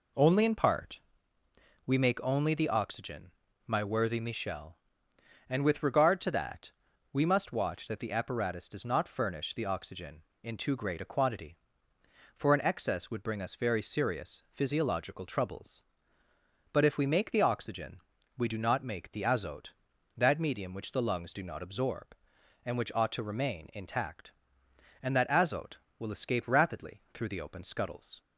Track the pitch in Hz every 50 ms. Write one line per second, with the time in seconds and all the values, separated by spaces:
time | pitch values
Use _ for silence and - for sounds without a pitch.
0 | _ _ _ 123 143 160 180 208 220 226 220 - - 117 87 - - - - -
1 | _ _ _ _ _ _ _ _ _ _ _ - _ _ _ _ _ - 131 131
2 | 131 123 123 - - 131 135 143 147 156 160 156 160 - 107 110 101 - - -
3 | 98 - 80 - 95 90 _ _ _ _ _ _ _ - 110 104 104 101 107 110
4 | 113 113 117 117 113 117 113 - - 104 85 76 78 80 - _ _ _ _ _
5 | _ _ _ _ _ _ - - _ - 127 131 143 151 147 - - 139 117 156
6 | 151 170 190 180 - 185 139 95 73 64 - - - - _ _ _ _ _ _
7 | _ _ - 139 151 170 185 202 - - - 113 98 87 85 - - - 110 -
8 | 131 110 101 113 117 - 127 117 101 90 87 90 - - - 98 - 117 123 147
9 | 175 - - - 117 98 87 76 - - - - 110 98 95 87 - - 95 95
10 | 85 73 76 78 _ _ _ _ - 113 113 - - 147 139 123 107 98 87 82
11 | 90 - - 143 135 127 113 - 82 73 - _ _ _ _ _ _ _ _ _
12 | _ _ _ - - - _ _ - 143 143 143 - 160 196 - - - 101 87
13 | - - 110 104 - 110 107 104 95 87 - _ 123 120 117 110 - - - 151
14 | 143 107 87 71 69 - - - _ _ _ - 139 127 139 156 160 120 90 85
15 | - - - - 92 - - - 127 101 76 - - - - - _ _ _ _
16 | _ _ _ _ _ _ _ _ _ _ _ _ _ _ - 147 143 147 - -
17 | 139 135 151 180 214 - - 220 185 127 107 - - - 98 - 76 65 92 92
18 | _ _ _ _ _ _ _ - 120 110 113 110 110 117 123 135 143 123 104 87
19 | - - - 107 92 120 127 117 98 82 71 65 - - _ _ _ _ _ _
20 | _ _ _ - 120 131 147 156 165 151 123 101 95 90 92 98 - - - 131
21 | 120 110 95 87 85 85 - - 98 87 76 78 90 90 95 113 135 127 92 -
22 | - _ - _ _ _ _ _ _ _ _ _ _ 120 123 120 117 - - 113
23 | 113 110 - - 110 104 104 113 139 139 101 80 78 - - 104 92 - - 127
24 | 104 78 - - _ - _ _ _ _ _ _ _ _ _ _ - - - _
25 | - 131 135 127 127 - 139 165 180 - 104 82 - - - - _ _ _ _
26 | 117 107 101 - - - 123 120 - - 123 139 165 - 117 - - - - -
27 | _ _ _ - 117 110 107 87 76 73 - 87 - - - - 101 85 80 -
28 | - - - - _ _ _